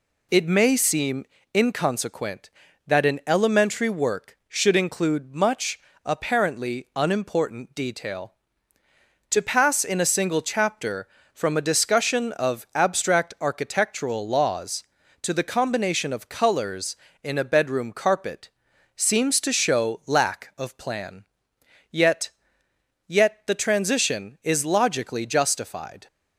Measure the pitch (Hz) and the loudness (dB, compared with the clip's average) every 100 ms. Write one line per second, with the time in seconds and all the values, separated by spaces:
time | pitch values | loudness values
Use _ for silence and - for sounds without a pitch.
0 | _ _ _ 180 165 185 240 262 - 160 | _ _ _ 0 2 2 4 2 0 0
1 | 139 135 - _ _ 196 240 - 160 120 | -2 -4 -10 _ _ 0 0 0 -2 -2
2 | 120 - 110 92 - _ _ _ - 147 | -8 -6 -10 -10 -18 _ _ _ 0 2
3 | 143 139 - 175 220 214 208 - 226 180 | 2 -2 0 2 4 4 2 0 -4 0
4 | 135 98 - _ _ - 208 190 185 - | -2 -2 -10 _ _ 0 2 4 0 0
5 | 165 151 131 143 202 269 - - _ _ | 0 0 -4 0 0 0 -6 -8 _ _
6 | 139 156 - 240 185 117 123 123 - 135 | -6 -4 -2 0 0 -2 -6 -6 -6 -2
7 | 156 202 202 170 151 117 127 - 127 113 | 0 0 0 -2 -2 -6 -12 -6 -6 -6
8 | 110 95 92 _ _ _ _ _ _ _ | -8 -8 -12 _ _ _ _ _ _ _
9 | _ _ _ 214 - 254 285 277 - 185 | _ _ _ -2 2 2 2 2 -2 -2
10 | 175 - 190 160 - - 214 - 117 98 | 0 0 0 -2 -2 -2 -2 -2 -6 -6
11 | 95 _ _ - 160 156 147 156 - 220 | -10 _ _ -4 -2 0 0 0 2 2
12 | - 247 233 - 127 120 - 151 185 180 | 2 -2 -2 -2 -2 -2 -6 0 2 2
13 | - 170 170 - 151 - 135 - 214 - | 2 2 0 -4 -4 -4 -4 -2 -2 -4
14 | 135 113 107 131 139 90 92 - _ _ | -4 -4 0 2 2 -2 -8 -10 _ _
15 | _ _ - 165 175 240 254 240 196 170 | _ _ -4 -2 0 0 0 0 0 -2
16 | 147 123 - - 233 165 101 95 - - | -4 -6 -10 0 2 2 -4 -6 -10 -12
17 | _ _ 143 139 131 156 147 131 117 - | _ _ -6 -4 2 2 4 -2 -4 -2
18 | 190 190 104 78 - _ _ _ _ - | 0 0 -2 -10 -18 _ _ _ _ -4
19 | - 214 269 269 - - - 127 113 117 | 0 2 2 0 0 -2 2 2 0 -4
20 | - 147 110 - - - 131 - - 110 | 0 2 2 -2 -16 -10 -10 -10 -8 -8
21 | 95 95 101 _ _ _ _ _ _ 160 | -8 -14 _ _ _ _ _ _ _ 2
22 | 165 - - _ _ _ _ _ _ _ | 2 2 -8 _ _ _ _ _ _ _
23 | _ 180 214 - - 196 - 208 190 262 | _ 4 4 2 -4 -2 0 0 2 0
24 | - 110 101 131 160 156 147 196 240 139 | 0 -2 -6 -6 -2 0 2 2 2 0
25 | 120 120 117 147 139 - 110 92 80 - | -6 -6 0 2 2 -2 -6 -10 -12 -16
26 | - _ _ | -20 _ _